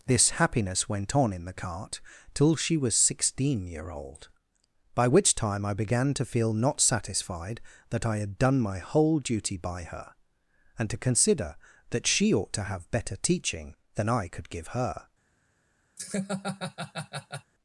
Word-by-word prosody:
This 125 -3 +7
happiness 115 - 0
went 100 +4 -4
on 140 -6 +4
in 90 -3 -10
the 95 - -11
cart 95 - -9 0.3
till 155 +3 +4
she 165 +2 0
was 125 -9 +1
sixteen 130 -9 +3
year 80 -1 -11
old. 70 -4 -14 0.7
By 120 +1 +3
which 195 +10 +7
time 100 -3 -3
I 100 - -2
began 120 +6 0
to 135 - -2
feel 115 0 -1
not 125 +7 0
satisfied 100 +2 +1 0.3
that 115 0 -3
I 110 -2 -1
had 100 -2 -7
done 130 +3 +3
my 100 -6 -3
whole 155 - +2
duty 110 -6 -3
by 90 0 -9
her, 80 - -14 0.6
and 110 -2 -3
to - - -5
consider 130 - +3 0.4
that - - -2
she 200 +1 +5
ought - - -1
to 105 - -2
have 95 -2 -9
better 120 -4 -4
teaching 95 - -2 0.2
than 110 -1 -2
I 120 -6 0
could - - -15
give - - -11
her. - - -5
110 Hz, 155 wpm, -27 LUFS, 95-130 Hz, 0.7 s, This